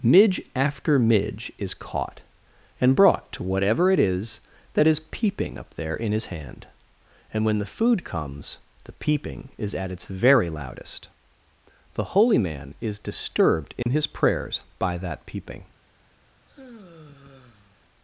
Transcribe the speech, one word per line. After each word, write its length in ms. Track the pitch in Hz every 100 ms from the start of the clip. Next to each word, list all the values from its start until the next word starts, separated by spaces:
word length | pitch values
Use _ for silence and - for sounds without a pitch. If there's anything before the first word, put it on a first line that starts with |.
Midge 380 | 120 170 214 185 -
after 420 | - 143 - - 143
midge 540 | 117 110 85 - - -
is 160 | 95
caught 480 | - - 76 - - - _ _ _ _ _
and 160 | 127
brought 360 | 135 196 - -
to 100 | -
whatever 480 | 92 95 98 123 185
it 80 | 185
is 420 | 98 92 110 - _ _ _
that 140 | - 156
is 120 | 156
peeping 600 | - - 208 - 82 -
up 160 | -
there 200 | - 80
in 160 | 78 110
his 140 | 107 -
hand. 400 | 82 69 - - _ _ _ _ _ _
And 140 | 110
when 140 | 110 107
the 80 | 101
food 360 | - 233 214
comes, 540 | - 85 73 71 - - _ _
the 80 | -
peeping 580 | - - 147 - 60 - -
is 160 | 101
at 160 | 78 95
its 140 | 90
very 440 | - 95 120 135 87
loudest. 600 | 76 65 - - - - _ _ _ _ _ _ _ _
The 220 | - 104
holy 240 | 196 240 175
man 340 | 90 71 69 -
is 180 | 113 104
disturbed 760 | - - - - 180 82 76 -
in 140 | -
his 160 | 143 -
prayers 540 | - 127 82 58 - - _
by 180 | 92 90
that 300 | 90 76 -
peeping. 380 | 101 - 53 - _ _ _ _ _ _ _ _ - 254 226 185 165 151 139 139 135 123 113 98 95 _ _